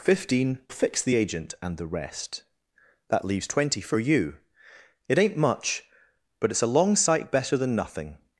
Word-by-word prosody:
Fifteen, 130 Hz, -9 st, +2 dB
fix -, -, 0 dB
the 125 Hz, -1 st, +2 dB
agent 85 Hz, -9 st, -1 dB
and 90 Hz, -1 st, -7 dB
the 85 Hz, -, -8 dB
rest. 85 Hz, +1 st, -7 dB, 0.7 s
That -, -, +1 dB
leaves 95 Hz, 0 st, -2 dB
twenty 145 Hz, -6 st, +1 dB
for 100 Hz, +3 st, -2 dB
you. 115 Hz, -, +1 dB, 0.7 s
It -, -, +4 dB
ain't 205 Hz, -3 st, +3 dB
much, 150 Hz, -1 st, +1 dB, 0.6 s
but -, -, +1 dB
it's -, -, +1 dB
a 120 Hz, +1 st, +1 dB
long 205 Hz, +4 st, +5 dB
sight 165 Hz, -6 st, +4 dB
better 135 Hz, +1 st, +1 dB
than 130 Hz, -3 st, -1 dB
nothing." 80 Hz, -7 st, -6 dB
125 Hz, 165 wpm, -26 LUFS, 90-150 Hz, 0.7 s, long